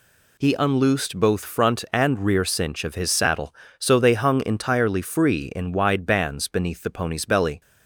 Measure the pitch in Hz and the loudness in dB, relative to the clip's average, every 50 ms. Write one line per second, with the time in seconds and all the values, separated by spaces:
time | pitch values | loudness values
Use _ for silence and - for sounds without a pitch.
0 | _ _ _ _ _ _ _ _ 139 143 135 - 143 143 135 131 135 135 135 135 | _ _ _ _ _ _ _ _ 0 0 2 2 0 0 2 4 4 4 2 0
1 | - - - 92 110 107 107 98 - - - - 117 117 120 - - - - 117 | -2 -8 0 2 4 4 4 2 -4 -6 0 2 2 2 2 0 -4 -4 -2 0
2 | 135 147 135 101 98 104 101 95 92 - - - 90 78 76 - - 80 - 92 | 0 0 0 0 0 2 2 2 2 0 -2 -2 -4 -4 -4 -6 -8 -8 -6 -4
3 | 92 80 - - 95 85 82 - 73 - _ - - - _ _ - - 131 123 | -4 -2 0 0 2 0 0 -2 -4 -10 _ -20 -20 -20 _ _ 2 2 4 4
4 | 120 123 120 104 123 139 135 131 - - 110 104 - - 127 123 117 107 95 92 | 6 4 2 4 2 0 0 0 0 -2 -4 -4 -2 -2 0 0 0 0 0 -2
5 | 90 - - 165 165 147 101 76 69 65 - 90 90 90 87 95 98 101 98 98 | -4 -2 -2 0 2 2 0 -2 -4 -6 -8 -6 -6 -2 -2 0 0 2 0 0
6 | 90 - 107 101 85 73 71 71 - - - 95 90 87 80 - - 90 _ - | 0 -2 0 0 0 -4 -4 -8 -8 -4 -2 -2 -2 -2 -4 -6 -8 -10 _ -6
7 | 90 82 80 78 - - 107 98 87 80 73 76 _ _ _ _ _ | -6 -4 -4 -6 -2 0 0 2 2 0 -2 -8 _ _ _ _ _